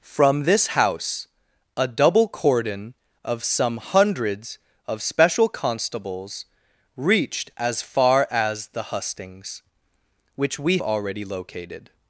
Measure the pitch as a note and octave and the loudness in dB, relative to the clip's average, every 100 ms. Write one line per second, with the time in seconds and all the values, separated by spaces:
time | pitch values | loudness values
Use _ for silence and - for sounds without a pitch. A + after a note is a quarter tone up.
0 | - - C#3 C#3+ C#3+ G3 - - G#2+ E2 | -10 4 4 4 2 2 2 2 2 2
1 | - - - _ _ _ _ - C3 A#2 | -8 -10 -12 _ _ _ _ -4 -2 2
2 | D3 F#3+ A3+ - D3+ B2 A2+ G2+ G#2+ - | 2 4 0 2 2 2 -2 -8 -12 -16
3 | _ _ - A#2 - - B2 A2+ - F#3+ | _ _ -6 -4 -2 0 0 -2 2 4
4 | G#3 D3+ A2 G2+ A2 - _ _ - A2 | 4 2 -4 -4 -10 -18 _ _ -8 -6
5 | - - E3+ - A3+ - C3 A2+ - A2+ | -4 4 4 6 0 0 -4 -4 -6 -6
6 | G2+ F#2 G2 - - _ _ _ _ - | -6 -8 -8 -14 -16 _ _ _ _ -4
7 | D3 G#3+ C3+ - - - A#2+ A2+ - - | 0 0 0 -6 -10 -4 -4 -4 -4 2
8 | B2+ C3 C3+ A#2 A2 G#2+ - A2+ G#2+ G#2 | 6 4 2 0 0 -4 -8 -10 -6 -6
9 | - - F#2 F#2 F#2 - _ _ _ _ | -6 -10 -12 -14 -16 -16 _ _ _ _
10 | _ _ _ - C#3 - D3 F#3 - G#2+ | _ _ _ -4 -4 -2 0 0 0 -2
11 | G2+ G2+ G2 F#2+ F2+ F#2 F2 E2 - _ | -2 -6 -6 -6 -8 -10 -10 -14 -16 _